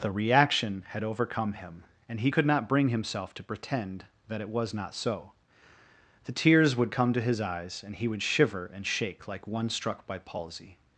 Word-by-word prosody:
The 110 - -1
reaction 110 -1 +4
had 110 - -6
overcome 110 -1 -2
him, 90 -3 -15 0.3
and 115 -1 -7
he 135 +5 +2
could 145 +2 +3
not 145 -6 +3
bring 140 0 +4
himself 105 -4 -4
to - - -11
pretend 105 -4 -6 0.2
that 110 -1 -6
it 105 - -7
was 115 -2 -3
not 105 -3 -7
so. - - -4 0.9
The - - -8
tears 160 -5 +7
would 120 -3 +1
come 125 -2 +3
to 125 - +1
his 120 -1 0
eyes, 90 -3 -5
and 105 0 -11
he 120 - -2
would 105 -3 -3
shiver 100 - +2
and 95 0 -10
shake - - -2
like - - -10
one 115 +1 -2
struck 110 - -4
by - - -7
palsy. 85 0 -11
110 Hz, 195 wpm, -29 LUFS, 100-120 Hz, 0.9 s, tears